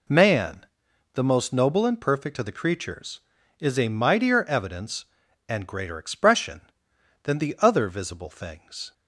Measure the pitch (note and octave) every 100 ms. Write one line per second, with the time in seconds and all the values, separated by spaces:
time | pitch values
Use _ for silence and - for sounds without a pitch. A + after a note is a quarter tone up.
0 | _ C#3+ G3+ C#3+ E2+ - - _ _ _
1 | _ - C3 B2+ - B2+ C3+ F3+ A#3+ A#3
2 | - C#3 D3 C3+ A2 - E3 E3+ - E2
3 | - - _ _ _ _ D3+ B2+ A2+ A2
4 | B2 G#3 B3+ B3 F#3 C3+ F#2+ F2+ G#2+ -
5 | - _ _ _ - A2 F2+ G2 F#2 E2
6 | - - G#3 A3+ - - _ _ _ _
7 | _ _ - D3 D#3 - A3 F#3 G#2 F#2+
8 | F#2 F2 E2+ - F2 D2+ _ - - _